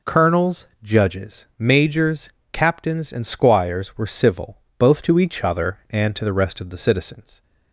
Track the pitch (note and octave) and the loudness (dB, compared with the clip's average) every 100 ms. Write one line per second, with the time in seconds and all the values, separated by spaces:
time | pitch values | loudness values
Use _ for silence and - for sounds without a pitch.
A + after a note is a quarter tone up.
0 | - D#3+ D#3+ F3 F3+ F3 - _ G#2+ G#2+ | -2 2 2 2 0 -4 -14 _ 0 2
1 | F#2+ F#2+ G#2 - _ _ A2+ C#3 D3+ D3+ | 2 -2 -14 -18 _ _ 2 2 2 0
2 | D#3+ D#3 - _ _ - D#3+ E3 D#3+ D#3+ | -2 -4 -12 _ _ 0 0 0 -6 -6
3 | D#3 - A#2 - B2+ G#2 F2 F2+ G2 - | -8 -8 -8 2 4 4 2 -6 -8 -8
4 | A2 - B2 F#2 - - _ _ B2 D3+ | -6 2 2 2 -12 -16 _ _ 4 4
5 | - F3 F3+ - F#2 E2+ E2+ G2+ _ G#2+ | 2 2 2 -2 -4 -2 -4 -6 _ -2
6 | G#2+ G#2 G#2+ G2 F#2+ - F#2 F2 - F#2 | -2 -2 -4 0 -2 -4 -12 -2 0 0
7 | - - - - _ _ _ | -4 -16 -20 -20 _ _ _